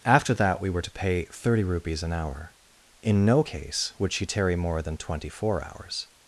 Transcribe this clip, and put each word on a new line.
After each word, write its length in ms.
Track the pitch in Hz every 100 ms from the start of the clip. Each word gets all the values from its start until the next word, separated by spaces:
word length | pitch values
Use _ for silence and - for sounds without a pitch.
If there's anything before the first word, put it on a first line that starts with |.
After 280 | 120 139 -
that 260 | 117 101 -
we 80 | 95
were 120 | 87
to 100 | -
pay 340 | - 98 90
thirty 380 | 80 - 123 113
rupees 400 | 92 87 82 80
an 100 | 82
hour, 400 | 85 78 69 82 _ _ _ _ _
in 240 | - 101
no 180 | 101 143
case 520 | 156 73 - - - -
would 140 | 98
she 120 | -
tarry 300 | 95 - 92
more 260 | 87 87 80
than 160 | 78 80
twenty 320 | - 78 76
four 340 | - 107 90
hours. 460 | - - - - - _